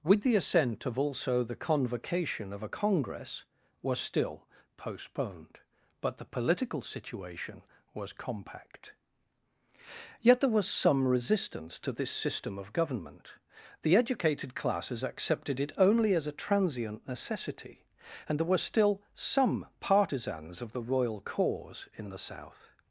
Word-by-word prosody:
With 195 +6 +6
the 245 -3 +4
assent 140 - +2
of 125 -1 -4
also 130 -3 +1
the 120 0 -6
convocation 135 - -1
of 100 +1 -8
a 105 - -5
Congress 195 - -1 0.4
was - - 0
still - - -2 0.3
postponed, - - -7 0.4
but - - -2
the - - -11
political 170 - 0
situation - - -8 0.3
was - - -7
compact. - - -10 1.2
Yet 245 +1 +8
there 250 -5 +3
was 205 - +3
some 135 -2 +4
resistance 125 - +1
to - - -3
this - - -2
system 100 - -1
of 100 +1 -10
government: 155 -9 -3 0.5
the 160 +3 +6
educated 185 - +2
classes 125 -1 -2
accepted 140 -1 0
it 140 +1 -1
only 205 +1 +6
as 160 -3 0
a 150 -1 -4
transient 140 - 0
necessity, 125 -2 -5 0.4
and 150 0 0
there 165 +2 +1
were 185 - +3
still 205 -2 +4
some 270 -2 +2
partisans 120 - +1
of 115 - -9
the 125 - -4
royal 120 -3 0
cause - - -2
in 105 -2 -9
the 95 0 -7
South. - - -10
145 Hz, 135 wpm, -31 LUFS, 120-195 Hz, 1.2 s, Yet